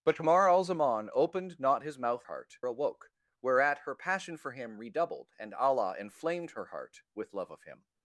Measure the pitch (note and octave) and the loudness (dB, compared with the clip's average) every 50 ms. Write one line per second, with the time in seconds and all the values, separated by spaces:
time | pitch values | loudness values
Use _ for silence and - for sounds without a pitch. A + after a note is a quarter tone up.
0 | _ D#3+ D#3 - E3 D#3+ E3 F#3 G3 F#3 F3 F#3+ F#3 F3 F#3 D#3+ D3+ C3 A2+ G#2+ | _ 2 0 2 4 4 6 6 8 8 6 6 4 2 0 2 2 2 2 0
1 | G#2+ G#2 - B2+ D#3 E3+ - F#3 F#3 F#3 E3+ - C3+ C3+ C#3 A#2+ C3+ D3+ C#3+ C3 | -2 0 2 2 2 2 0 -6 -6 -6 -8 0 2 2 2 2 0 -8 -8 -4
2 | B2 A#2+ A#2+ B2 - - D#2 C2 - _ - _ - B2 A#2 B2 D3 - - _ | -2 -2 -2 -2 -6 -12 -12 -12 -12 _ -14 _ -6 -6 -4 -2 -2 -4 -4 _
3 | - _ _ _ _ _ _ _ - B2+ B2+ B2+ C#3 C#3+ C#3+ - - D3 C3 - | -20 _ _ _ _ _ _ _ 0 2 4 4 4 4 0 -2 -6 -10 -10 -8
4 | - F3 F#3+ F#3+ - F3 E3 D#3 - C#3+ A#2+ C3+ A#2+ A2+ A2 G#2 A2+ A#2 G2 D3+ | -4 -4 -4 -4 -4 -10 -14 -12 -12 -12 -10 -10 -12 -12 -12 -12 -14 -6 -2 -2
5 | E3+ - - - - _ _ - G#2+ G#2+ - - B2 C#3 C3+ B2 G#2 F#2 - - | -2 -2 -2 -14 -14 _ _ -16 -14 -12 -4 0 2 2 4 2 0 0 -2 -6
6 | G#2 G#2 - - - E3 F3 F3 E3+ D#3+ - A2+ F#2 - F2 D2 B1+ - - - | -10 -12 -12 -6 -4 -4 -4 -4 -6 -10 -10 -12 -12 -10 -10 -12 -12 -12 -18 -20
7 | _ _ _ G#2 A2 _ - G2 F2+ - D#2+ _ _ D#2+ C2 B1 _ _ _ _ | _ _ _ -10 -10 _ -6 -8 -8 -8 -12 _ _ -20 -20 _ _ _ _ _